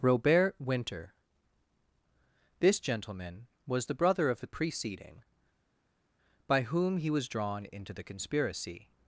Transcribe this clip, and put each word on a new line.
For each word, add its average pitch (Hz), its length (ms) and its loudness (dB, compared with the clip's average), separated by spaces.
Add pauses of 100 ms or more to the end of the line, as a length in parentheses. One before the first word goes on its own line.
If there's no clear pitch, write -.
ROBERT 147 540 6
WINTER. 123 560 -4 (1500)
This 196 200 6
gentleman 101 680 -4 (220)
was 127 180 0
the - 80 -4
brother 170 380 4
of - 80 -2
the - 80 -10
preceding, - 760 -6 (1200)
by 135 140 4
whom 175 380 0
he 156 100 -2
was 147 180 0
drawn 101 440 -4
into 101 200 -10
the 95 120 -10
conspiracy. 98 840 -6 (180)